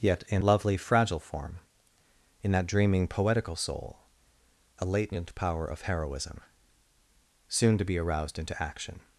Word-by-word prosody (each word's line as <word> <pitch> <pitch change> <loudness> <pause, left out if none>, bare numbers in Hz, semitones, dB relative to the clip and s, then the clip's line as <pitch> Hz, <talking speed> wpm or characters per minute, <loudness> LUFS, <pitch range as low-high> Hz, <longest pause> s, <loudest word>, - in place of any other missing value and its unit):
Yet 95 -5 +3
in 100 -3 +2
lovely, 100 -1 +5
fragile 105 -1 +3
form, 80 +3 -10 0.8
in 100 - 0
that 95 -1 +3
dreaming, 100 -1 +3
poetical 105 0 +1
soul, - - -5 0.8
a - - -3
latent 95 -2 -2
power 80 -3 -2
of 75 - -9
heroism 75 -5 -4 1.1
soon 110 -2 +5
to 100 - 0
be 95 -3 -1
aroused 80 -2 -2
into 80 - -5
action. - - -8
90 Hz, 135 wpm, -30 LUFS, 80-100 Hz, 1.1 s, lovely